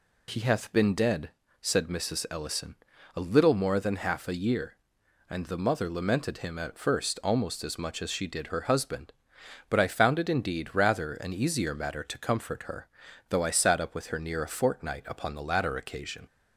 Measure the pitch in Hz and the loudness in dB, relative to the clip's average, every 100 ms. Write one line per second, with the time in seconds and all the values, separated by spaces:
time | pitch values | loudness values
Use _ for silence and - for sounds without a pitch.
0 | _ _ - 117 120 110 - 113 107 92 | _ _ -8 -4 2 2 4 4 4 4
1 | 113 104 - _ _ _ - 98 82 87 | 2 2 -4 _ _ _ 0 0 2 -4
2 | - 82 - 85 76 - 78 - _ _ | -4 -6 -6 -8 -4 -6 -6 -16 _ _
3 | - - 87 123 165 110 95 98 101 95 | -10 -8 4 6 6 4 2 2 0 -2
4 | 92 85 - 90 104 120 - _ _ _ | -2 -2 -4 -2 0 0 -4 _ _ _
5 | _ _ _ 90 87 90 101 156 90 85 | _ _ _ -6 -4 -2 0 0 -2 -2
6 | 92 135 120 - 87 82 82 - - 117 | 0 0 -2 -6 -8 -6 -8 -2 0 0
7 | - - - 127 95 - 80 - 82 - | -2 -2 0 2 0 -4 -6 -4 -6 -4
8 | 82 - 92 82 76 82 - 135 - - | -6 -4 -4 -6 -4 -4 2 2 0 -8
9 | - _ _ - - - _ 104 95 - | -10 _ _ -20 -20 -20 _ 4 4 6
10 | 117 156 170 151 98 82 78 95 101 107 | 6 6 0 0 0 -4 0 4 4 4
11 | 76 71 90 92 147 156 80 73 73 73 | -4 -6 -8 -2 0 0 -2 -2 -6 -6
12 | - - - 113 - - - - - _ | -10 -8 -2 -2 -2 -10 -8 -10 -12 _
13 | - - _ 92 82 - 95 82 80 82 | -20 -20 _ 0 2 4 4 4 0 -6
14 | - 80 80 82 76 - - 69 78 71 | -6 -6 -4 -4 -4 0 0 0 -6 -8
15 | - - 78 73 73 90 85 65 - 76 | -10 -8 -6 -6 -2 0 0 -4 -8 -10
16 | 71 - - _ _ | -10 -12 -16 _ _